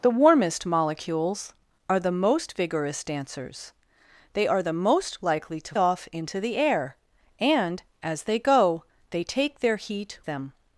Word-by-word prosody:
The 245 - +6
warmest 250 - +6
molecules 165 +2 -1 0.3
are 190 0 +3
the 185 -1 -1
most 205 - +1
vigorous 155 -6 -2
dancers. 140 -3 -9 0.6
They 205 - +2
are 190 - +2
the 165 -2 -2
most 220 - +1
likely 160 -2 -2
to - - -13
off 180 -2 +2
into 165 +3 -6
the 225 +2 -3
air, 295 +2 +1 0.4
and, 200 - +2 0.2
as 160 -1 -5
they 220 +1 0
go, 190 - +4 0.3
they 170 -1 -3
take 275 +8 -2
their 230 -3 +2
heat 205 -1 -8
them. 140 -3 -7
180 Hz, 150 wpm, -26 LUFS, 160-225 Hz, 0.6 s, The